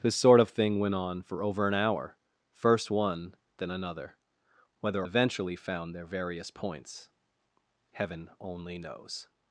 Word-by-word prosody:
This 115 -2 +2
sort 125 -2 +10
of 115 - +6
thing 105 -2 +1
went 100 -1 +1
on 90 -1 -4
for 95 - -7
over 105 0 0
an 100 - +1
hour; 105 +1 0 0.3
first 115 -1 +3
one 95 -4 -1 0.2
then 95 - -5
another. 90 -1 -8 0.6
Whether 95 -2 -2
eventually 95 -2 +1
found 85 -2 -7
their 85 -1 -11
various 90 -2 -6
points - - -10 0.8
Heaven 85 -2 -7
only 90 -2 -10
knows! 85 - -11
95 Hz, 145 wpm, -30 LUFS, 90-105 Hz, 0.8 s, sort